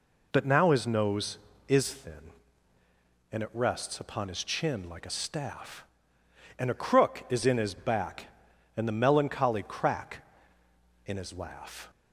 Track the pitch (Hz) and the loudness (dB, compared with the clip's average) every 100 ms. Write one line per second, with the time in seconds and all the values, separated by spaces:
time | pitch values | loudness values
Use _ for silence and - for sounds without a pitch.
0 | _ _ _ 139 135 139 180 135 117 110 | _ _ _ 0 4 6 6 4 4 2
1 | 104 101 - - - - - 139 127 - | 2 0 -4 -10 -18 -20 2 2 2 -8
2 | - 76 76 - _ _ _ _ _ _ | -14 -16 -18 -20 _ _ _ _ _ _
3 | _ _ _ 110 107 113 120 - - - | _ _ _ -6 -6 0 0 0 -8 -10
4 | - 113 98 92 - - 160 117 87 85 | -8 -6 -4 -6 -6 -2 -2 -4 -8 -12
5 | 95 - - 160 135 - - - - _ | -8 -6 -6 -6 -8 -10 -14 -16 -20 _
6 | _ _ _ _ - - 123 117 - 262 | _ _ _ _ -20 -4 -2 -2 4 6
7 | - - - 123 127 123 104 - - 113 | 6 0 -2 2 2 2 0 -2 0 0
8 | 90 - - _ _ _ _ - 113 107 | -2 -8 -18 _ _ _ _ -4 -2 2
9 | 127 147 143 - 131 107 - - 151 104 | 4 4 2 0 0 0 -6 -2 0 0
10 | - - _ _ _ _ _ _ _ _ | -8 -18 _ _ _ _ _ _ _ _
11 | - 98 90 92 85 69 - - - _ | -8 -8 -8 -10 -12 -12 -16 -16 -18 _
12 | _ | _